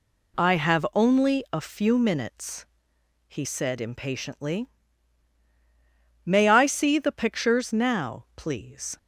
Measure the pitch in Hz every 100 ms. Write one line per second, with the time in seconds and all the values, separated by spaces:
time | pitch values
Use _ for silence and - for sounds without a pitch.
0 | _ _ _ - 175 180 160 165 151 208
1 | 233 262 269 269 - 156 - - 208 247
2 | 226 156 110 _ - - - _ _ _
3 | _ _ _ - 139 - 135 123 113 123
4 | 139 127 - - 147 180 247 _ _ _
5 | _ _ _ _ _ _ _ _ _ _
6 | _ _ - 196 208 226 285 - 294 302
7 | 277 - 226 - 233 240 - 220 247 226
8 | 127 107 _ - 160 120 123 117 - -